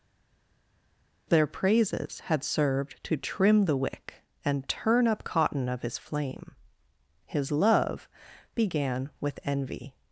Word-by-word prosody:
Their 155 -2 +5
praises 210 +7 +1
had 155 -5 -1
served 140 -3 -1
to 160 - 0
trim 205 +7 +4
the 150 -6 +2
wick 135 0 -6 0.2
and 140 -2 -1
turn 235 +2 +3
up 220 -2 0
cotton 145 -6 0
of 125 0 -3
his 120 0 -4
flame. 145 -3 -6 0.7
His 145 -1 -3
love 205 +10 +3 0.5
began 145 - -1
with 145 0 -4
envy. 140 -1 -4
145 Hz, 120 wpm, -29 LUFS, 135-190 Hz, 0.7 s, Their